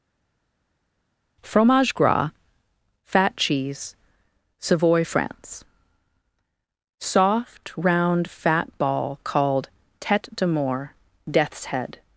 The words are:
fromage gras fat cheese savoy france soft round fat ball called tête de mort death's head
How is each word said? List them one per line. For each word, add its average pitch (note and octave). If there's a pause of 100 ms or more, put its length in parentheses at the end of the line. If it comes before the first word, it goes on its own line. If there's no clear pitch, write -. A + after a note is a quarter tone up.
(1400)
fromage A#3+
gras D3 (760)
fat -
cheese C#3 (640)
savoy E3
france - (1400)
soft G#3
round F3
fat -
ball C#3
called C#3 (320)
tête -
de F#3
mort C#3 (380)
death's D3+
head - (180)